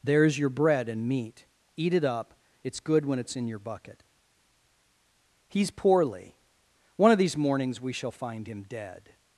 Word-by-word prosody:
There's 150 0 +4
your 145 -1 +1
bread 140 -2 +2
and 115 0 -5
meat; 125 -2 -5 0.3
eat 175 +3 -1
it 180 - +3
up; 120 -5 -2 0.3
it's 130 -1 -7
good 155 -2 +2
when 140 -2 -1
it's 120 - -7
in 120 -2 -5
your 110 -2 -8
bucket. 100 - -14 1.5
He's 200 -3 0
poorly. 180 - +2 0.6
One 215 +5 +7
of 220 - +6
these 180 -5 +2
mornings 135 -4 -1
we 130 0 -6
shall 125 -1 -5
find 115 -3 -10
him 105 -3 -12
dead." 100 - -14
135 Hz, 165 wpm, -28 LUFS, 120-155 Hz, 1.5 s, One